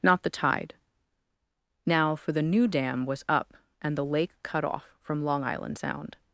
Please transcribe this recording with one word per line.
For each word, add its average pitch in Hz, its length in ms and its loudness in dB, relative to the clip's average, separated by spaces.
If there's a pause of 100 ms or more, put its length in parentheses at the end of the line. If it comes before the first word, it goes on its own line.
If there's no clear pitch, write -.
Not 185 200 6
the 156 60 -2
tide, - 460 -2 (1080)
now, 160 300 4
for - 160 -6
the 151 100 0
new 196 260 2
dam 131 380 -2
was 135 220 -6
up - 300 0 (240)
and 151 140 -2
the 143 80 -2
lake 147 280 0 (100)
cut 151 220 -2
off - 360 -6
from 151 240 -4
Long 143 200 0
Island - 340 -6
Sound. - 420 -6 (200)